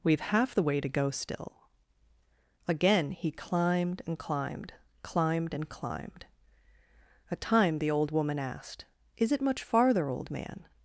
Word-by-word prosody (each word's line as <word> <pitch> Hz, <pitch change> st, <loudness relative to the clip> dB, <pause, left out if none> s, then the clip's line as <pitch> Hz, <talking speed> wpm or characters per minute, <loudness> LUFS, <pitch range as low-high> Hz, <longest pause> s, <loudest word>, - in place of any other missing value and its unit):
"We've 155 Hz, -3 st, +4 dB
half 235 Hz, +4 st, +2 dB
the 200 Hz, -, +3 dB
way 145 Hz, -1 st, +1 dB
to 140 Hz, -, -3 dB
go 140 Hz, 0 st, 0 dB
still." 135 Hz, -, -7 dB, 1.0 s
Again 175 Hz, 0 st, +4 dB
he 175 Hz, -3 st, -4 dB
climbed 175 Hz, +2 st, 0 dB
and 165 Hz, 0 st, -5 dB
climbed, 145 Hz, -3 st, -5 dB, 0.3 s
climbed 165 Hz, -1 st, 0 dB
and 150 Hz, +1 st, -4 dB
climbed. -, -, -9 dB, 1.1 s
A -, -, -1 dB
time 200 Hz, -9 st, +3 dB
the 150 Hz, 0 st, +1 dB
old 150 Hz, 0 st, +1 dB
woman 150 Hz, -1 st, 0 dB
asked: 130 Hz, -2 st, -8 dB, 0.3 s
"Is 230 Hz, +3 st, +1 dB
it 285 Hz, -, +2 dB
much 270 Hz, -1 st, 0 dB
farther, 230 Hz, -, +4 dB
old 125 Hz, -, -6 dB
man?" -, -, -9 dB
165 Hz, 150 wpm, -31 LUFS, 150-190 Hz, 1.1 s, We've